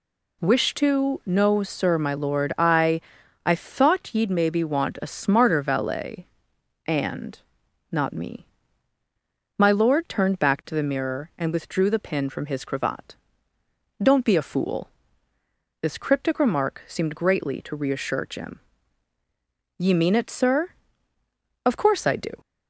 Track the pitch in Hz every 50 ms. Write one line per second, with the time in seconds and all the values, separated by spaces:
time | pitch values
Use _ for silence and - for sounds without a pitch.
0 | _ _ _ _ _ _ _ _ 170 165 240 254 - - - - 294 285 277 277
1 | 269 277 269 - _ 190 180 196 202 208 208 208 202 - - - - 180 170 160
2 | 151 143 143 147 147 143 143 143 143 143 - - 170 170 165 160 160 160 160 160
3 | _ - - - _ _ _ _ _ 170 175 - - - - - 262 294 359 370
4 | - - - 220 226 196 185 175 165 165 160 170 165 151 151 139 135 - - -
5 | - 151 - - - - 196 226 247 226 175 151 139 - 135 127 104 - - -
6 | - - - - 175 _ _ _ _ _ _ _ _ _ _ _ _ - 165 147
7 | 131 95 - - - - - - _ _ _ _ _ _ _ _ _ _ 165 156
8 | 143 - - - - - - - - _ _ _ _ _ _ _ _ _ _ _
9 | _ _ _ _ _ _ _ _ _ _ _ - 202 202 202 202 220 240 277 330
10 | 330 _ - - 190 196 196 - 151 143 139 - _ - 160 156 147 143 139 135
11 | 131 131 131 135 151 - _ - 170 160 160 165 - _ - 185 190 208 208 214
12 | - - 156 143 139 135 - - 147 139 143 131 - - 143 135 - - 58 -
13 | _ - - _ _ _ _ _ _ _ _ _ _ _ _ _ _ _ _ _
14 | 196 262 277 277 247 - 196 160 143 - - 139 120 - 113 - - _ _ _
15 | _ _ _ _ _ _ _ _ _ _ _ _ _ _ _ _ - 156 - -
16 | - - 277 277 - 320 311 - 302 226 170 143 135 139 _ - - - - -
17 | 165 156 151 - 170 185 190 - - 143 131 - - - 151 147 147 135 135 131
18 | - - - 139 - _ - - 82 - - - _ _ _ _ _ _ _ _
19 | _ _ _ _ _ _ _ _ _ _ _ _ _ _ _ _ 175 190 185 165
20 | 165 175 202 233 226 - - - 262 254 262 285 339 370 _ _ _ _ _ _
21 | _ _ _ _ _ _ _ _ _ _ _ _ _ 254 240 - - 415 415 -
22 | - - 131 - - - - - _ _ _ _ _